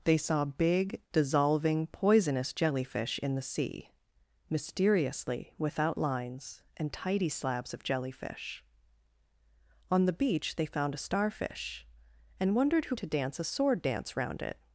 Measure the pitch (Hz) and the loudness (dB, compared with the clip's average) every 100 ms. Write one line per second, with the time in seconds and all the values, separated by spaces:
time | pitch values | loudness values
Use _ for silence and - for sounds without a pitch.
0 | - 160 - 156 147 - 165 175 190 - | 4 2 2 0 0 2 2 2 -2 -6
1 | _ 160 139 147 143 151 156 156 160 - | _ 0 4 4 4 4 2 0 -2 0
2 | 190 220 165 135 131 - 160 135 127 110 | 6 6 6 -2 -2 0 0 0 -2 -4
3 | 113 - 139 135 131 - 127 50 - _ | -4 -4 -2 -2 -4 -4 -4 -6 -16 _
4 | _ _ _ _ _ 156 - - 196 202 | _ _ _ _ _ -4 -4 0 4 4
5 | 131 - - 123 - - 151 - 160 - | 2 -2 -6 -6 -6 -4 -2 0 -2 0
6 | 151 127 123 127 - - _ - 151 - | -2 -2 -4 -10 -14 -18 _ -6 -6 -4
7 | 180 196 170 - 131 123 - 127 - 131 | -2 0 0 -2 -2 -4 -6 -10 -2 -2
8 | 131 - - - - - _ _ _ _ | -2 -8 -10 -8 -12 -12 _ _ _ _
9 | _ _ _ _ _ _ _ _ _ 185 | _ _ _ _ _ _ _ _ _ 4
10 | 185 175 277 160 - - 156 151 143 139 | 4 2 0 0 -2 -4 -2 -2 -2 -4
11 | - 196 208 - - - - - - - | -2 0 0 -2 -8 -6 -10 -12 -18 -20
12 | - - - - 190 214 285 330 - 247 | -20 -20 -20 -2 2 4 4 2 2 -4
13 | 160 147 135 - 165 - 277 208 135 110 | -2 -2 -2 -4 -6 0 2 2 0 -2
14 | - - 123 73 - - _ | -4 -4 -4 -4 -6 -8 _